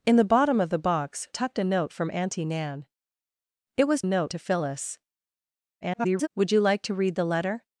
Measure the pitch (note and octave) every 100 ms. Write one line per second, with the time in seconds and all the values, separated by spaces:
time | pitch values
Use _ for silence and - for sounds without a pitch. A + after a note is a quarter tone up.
0 | - A#3 G#3 A#3 C#4+ A#3+ E3+ E3+ F3+ E3
1 | C#3+ - - - B3+ - F#3 F#3+ D#3+ -
2 | E3 F3 F#3 - D#3+ D#3+ D3+ C#3+ C#3+ _
3 | _ _ _ _ _ _ _ - C#4 D4+
4 | F#3 F#3+ D#3 E3+ - F3+ C#3+ C#3 - -
5 | _ _ _ _ _ _ _ _ F3 F#3
6 | A#3 F#3+ D#4 - G3 G#3+ G3+ G3+ - F#3+
7 | F#3+ F3 E3+ E3 F#3 A#3 _ _